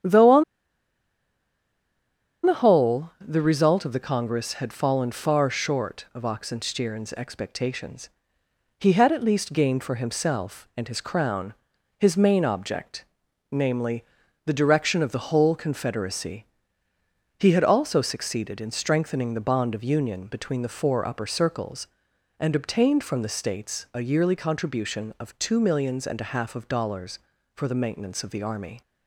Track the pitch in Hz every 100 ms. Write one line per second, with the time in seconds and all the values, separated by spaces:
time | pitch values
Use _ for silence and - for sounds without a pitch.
0 | 185 214 233 269 320 _ _ _ _ _
1 | _ _ _ _ _ _ _ _ _ _
2 | _ _ _ _ 359 330 240 170 120 120
3 | 165 _ - 160 156 151 156 185 143 127
4 | - 127 117 117 - - 120 - 139 135
5 | 123 - - 147 139 - - 139 107 -
6 | - 127 117 107 - 120 - - 117 110
7 | 107 - 127 - 101 - 127 123 - 123
8 | - _ _ _ _ _ _ _ 202 180
9 | 247 311 226 208 - 151 139 131 - 120
10 | 120 - 170 120 92 - - - 117 -
11 | - 180 135 98 95 - _ _ _ _
12 | 202 175 202 196 143 95 95 92 - -
13 | _ _ _ _ _ 139 135 123 117 117
14 | _ _ _ _ - 143 147 151 - 180
15 | 139 120 - 156 156 160 156 135 131 113
16 | 92 - - 104 _ _ _ _ _ _
17 | _ _ _ _ 196 175 - 214 302 151
18 | 127 - - 120 107 104 113 - - 156
19 | 156 135 120 113 110 131 120 110 120 151
20 | 131 92 98 - - 127 120 - 147 123
21 | - - 104 - 165 - - 131 - _
22 | _ _ _ _ 156 151 - - 254 285
23 | - 131 107 - - 98 - - - 123
24 | 120 151 175 185 160 156 160 123 104 107
25 | 110 - - _ - 226 214 147 135 131
26 | - 110 113 127 113 123 - 123 113 95
27 | 90 - _ _ _ - 139 127 120 -
28 | 98 90 101 107 104 107 87 120 _ _